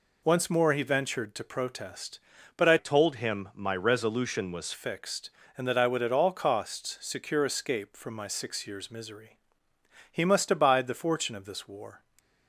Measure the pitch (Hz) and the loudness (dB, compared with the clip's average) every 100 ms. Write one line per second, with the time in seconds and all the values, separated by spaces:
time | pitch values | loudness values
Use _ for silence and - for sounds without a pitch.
0 | _ _ 160 170 - 165 160 143 127 135 | _ _ 2 2 2 2 4 2 2 0
1 | 135 - 104 - - - 127 - 98 - | 0 -6 -6 -8 -8 -6 -6 -6 -12 -12
2 | - - _ - - - 165 160 - 143 | -14 -16 _ -20 -20 2 6 6 6 4
3 | 165 127 117 101 98 - 98 92 104 120 | 4 2 -4 -4 -6 -6 -4 0 2 2
4 | 110 117 123 - 92 87 - - 123 98 | 2 -2 -2 -4 -4 -6 -8 -10 -10 -10
5 | - - - _ - - 127 123 123 123 | -10 -10 -12 _ -18 -6 0 2 2 2
6 | 120 131 185 180 156 113 95 - - - | 2 4 2 2 0 0 -2 -10 -10 -12
7 | - 131 - 151 135 - - 120 101 - | -10 -10 -2 0 0 -2 -2 -4 -4 -14
8 | 131 110 101 - - - - 101 - 113 | -12 -10 -8 -8 -8 -10 -10 -12 -12 -12
9 | 110 107 113 _ _ _ _ _ _ - | -14 -16 -20 _ _ _ _ _ _ -20
10 | - - 175 196 - 170 147 131 127 120 | -10 -2 4 4 4 4 6 6 2 -4
11 | 165 160 - 107 98 92 - 101 107 104 | -2 -2 -4 -6 -12 -14 -14 -14 -14 -16
12 | _ _ _ _ | _ _ _ _